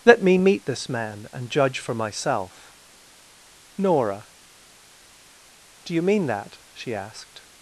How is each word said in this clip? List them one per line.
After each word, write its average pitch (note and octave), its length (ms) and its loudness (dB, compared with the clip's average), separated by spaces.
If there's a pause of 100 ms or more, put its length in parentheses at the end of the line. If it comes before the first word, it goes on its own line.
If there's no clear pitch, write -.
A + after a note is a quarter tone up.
"Let A#3 200 8
me F#3 160 6
meet F#3+ 320 2
this B2 200 -6
man A2 460 -8
and B2 160 -10
judge C3+ 300 0
for - 160 -6
myself, A2 760 -6 (1080)
Nora." B2+ 480 0 (1600)
"Do F3 100 -6
you E3 80 2
mean G3 240 2
that?" G#2+ 320 -6 (120)
she - 220 -10
asked. - 480 -12 (200)